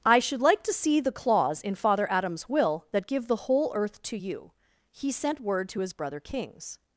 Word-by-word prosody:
"I 230 +2 +9
should 250 +1 -2
like 335 +8 +6
to 425 - -1
see 305 -4 +3
the 270 -3 0
clause 215 - +2
in 200 -1 -4
Father 205 0 +2
Adam's 185 0 -1
will 160 - +1
that 200 -2 -1
give 275 -3 -3
the 235 -3 -1
whole 265 +3 +3
earth 210 0 -3
to 225 - -5
you," 190 -3 -8 0.4
he 275 0 -4
sent 290 +3 -2
word 190 -3 -1
to 195 - -5
his 185 -1 -3
brother 145 -2 -7
kings. 255 - -9
220 Hz, 215 wpm, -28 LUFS, 190-275 Hz, 0.4 s, I